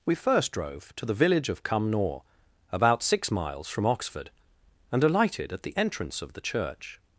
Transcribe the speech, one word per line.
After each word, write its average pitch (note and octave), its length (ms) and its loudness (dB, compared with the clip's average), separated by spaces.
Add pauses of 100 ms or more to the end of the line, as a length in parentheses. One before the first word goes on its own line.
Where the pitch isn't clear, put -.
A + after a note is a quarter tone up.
We - 120 2
first A#3+ 360 2
drove D2 440 -8
to - 100 -10
the A2+ 80 -2
village D#3 340 4
of F2+ 140 -4
Cumnor, G#2+ 600 0 (500)
about A#2 320 4
six - 260 0
miles D2+ 380 -4
from - 180 -2
Oxford, G#2+ 460 -2 (600)
and C3 120 4
alighted E3+ 500 2
at F#2 80 -8
the - 140 -8
entrance F#3+ 460 -4
of C2+ 120 -12
the - 80 -12
church. - 580 -6 (180)